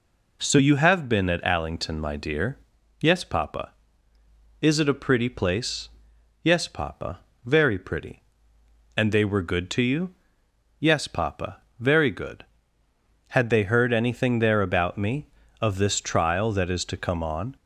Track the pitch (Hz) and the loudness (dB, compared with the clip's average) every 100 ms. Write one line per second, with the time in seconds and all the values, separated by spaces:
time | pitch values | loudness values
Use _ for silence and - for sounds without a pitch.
0 | _ _ _ _ - 143 139 143 160 190 | _ _ _ _ 2 4 6 4 4 2
1 | 127 107 92 87 90 87 80 80 - 78 | 0 0 0 0 0 -2 -2 -6 -6 -6
2 | 76 73 76 73 104 143 _ _ _ _ | -6 -6 -6 -2 -4 -6 _ _ _ _
3 | 151 180 - 85 73 - - _ _ _ | 0 0 -2 -4 -4 -8 -10 _ _ _
4 | _ _ _ _ _ _ 151 156 147 135 | _ _ _ _ _ _ 0 2 0 0
5 | - 123 120 - 92 95 - - - - | 2 2 2 0 0 0 -4 -10 -12 -20
6 | - _ _ _ 156 170 - - 73 - | -20 _ _ _ 0 0 -2 -8 -10 -8
7 | - 90 _ _ 117 156 147 95 - 78 | -10 -10 _ _ 0 2 2 0 -4 -8
8 | - - _ _ _ _ _ _ _ - | -8 -18 _ _ _ _ _ _ _ -2
9 | 110 107 104 101 80 87 90 - 123 147 | 2 2 2 0 0 -4 -2 -2 0 0
10 | 185 _ _ _ _ _ _ _ 151 151 | -4 _ _ _ _ _ _ _ 0 0
11 | - - 76 - - - _ _ 117 160 | -2 -4 -4 -6 -12 -12 _ _ 2 2
12 | 139 87 69 - - _ _ _ _ _ | 2 -2 -10 -12 -20 _ _ _ _ _
13 | _ _ _ 135 117 113 98 120 123 113 | _ _ _ 0 4 2 4 2 2 2
14 | 120 117 131 120 113 107 95 92 90 - | 0 0 0 2 4 2 2 0 0 -2
15 | 101 139 - _ _ _ 113 95 101 - | -4 -4 -10 _ _ _ -2 0 0 0
16 | - 98 82 87 113 98 87 90 - - | -2 0 0 0 0 -2 -2 -2 -4 -6
17 | - 87 80 78 113 135 | -4 -2 -4 -4 -8 -10